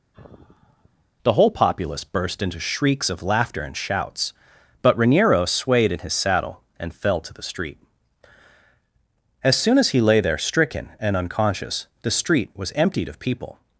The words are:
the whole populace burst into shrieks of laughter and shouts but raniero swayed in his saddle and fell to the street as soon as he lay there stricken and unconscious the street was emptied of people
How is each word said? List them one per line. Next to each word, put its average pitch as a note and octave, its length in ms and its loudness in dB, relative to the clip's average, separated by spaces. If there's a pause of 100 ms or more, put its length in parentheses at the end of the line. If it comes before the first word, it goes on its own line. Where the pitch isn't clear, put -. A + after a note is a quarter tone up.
(1200)
the A2+ 100 4
whole G3 180 6
populace E2+ 540 -2
burst - 360 -4
into F2 180 -4
shrieks C#3 520 -2
of E2+ 120 -6
laughter G#2 380 0
and C#2 160 -10
shouts - 560 -6 (500)
but B2+ 140 4
raniero A#2+ 500 4
swayed A#2+ 460 0
in F2 60 -4
his - 160 -8
saddle - 460 -2 (180)
and F2 160 -8
fell F#2 260 0
to - 120 -18
the - 100 -16
street - 360 -10 (1600)
as C3+ 140 4
soon B3+ 220 4
as - 120 2
he B2+ 100 4
lay A2 200 6
there D#2+ 180 0
stricken - 600 -2
and G2+ 180 0
unconscious F#2 680 -2 (160)
the A2+ 80 -2
street - 460 0
was F#2+ 160 -8
emptied D3 360 0
of D2+ 100 -14
people - 420 -6 (180)